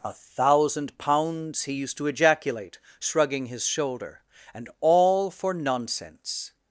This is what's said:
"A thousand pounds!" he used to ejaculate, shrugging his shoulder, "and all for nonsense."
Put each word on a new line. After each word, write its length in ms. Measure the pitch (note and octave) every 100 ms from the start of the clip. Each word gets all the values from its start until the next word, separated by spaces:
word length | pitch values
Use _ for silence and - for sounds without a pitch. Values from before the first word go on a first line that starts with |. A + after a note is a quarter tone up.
"A 100 | G#2+
thousand 840 | - - - C3 D3 D3+ D3+ C#3+ -
pounds!" 640 | D3 D3 D#3+ E3 D#3+ D3
he 100 | -
used 240 | C#3 C#3 -
to 100 | D3
ejaculate, 720 | B2 D#3+ D3+ C#3+ A2+ F#2+ - _ _
shrugging 480 | - D#3+ C#3+ C3+ B2
his 180 | A#2+
shoulder, 560 | - - C#3+ B2 F2 - _ _ -
"and 160 | A2+ A#2+ -
all 500 | D#3 F3 F#3 F#3+ G3
for 220 | - F#3+
nonsense." 960 | F3+ C#3 B2+ A2+ - E2 D#2 - - - _ _